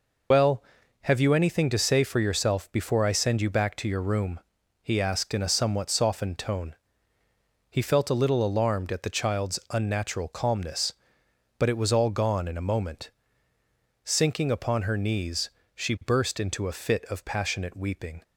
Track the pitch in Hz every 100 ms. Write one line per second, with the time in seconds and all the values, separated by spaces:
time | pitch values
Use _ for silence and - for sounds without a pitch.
0 | _ _ _ 139 143 139 _ _ _ _
1 | - 131 139 151 175 - 151 117 - 135
2 | 135 123 104 95 110 98 - 113 - 117
3 | 104 101 123 117 104 104 104 - 110 95
4 | 95 107 95 85 _ _ _ _ - 107
5 | 95 95 - 107 95 - 113 101 95 -
6 | 113 - 98 87 - 98 82 - _ _
7 | _ _ _ _ _ _ _ - - 143
8 | - 123 135 131 107 104 117 101 92 92
9 | 107 - 113 101 98 - _ 117 107 104
10 | 107 - 82 - 120 110 85 69 - -
11 | _ _ _ _ _ _ 117 113 107 117
12 | 117 104 110 101 87 82 92 110 90 78
13 | - _ _ _ _ _ _ _ _ _
14 | - - 156 - 147 117 - 117 98 107
15 | 104 110 85 85 - _ _ - - 110
16 | - 123 127 - 101 - 95 - - 107
17 | - 98 - 104 98 - 90 95 98 95
18 | 82 82 _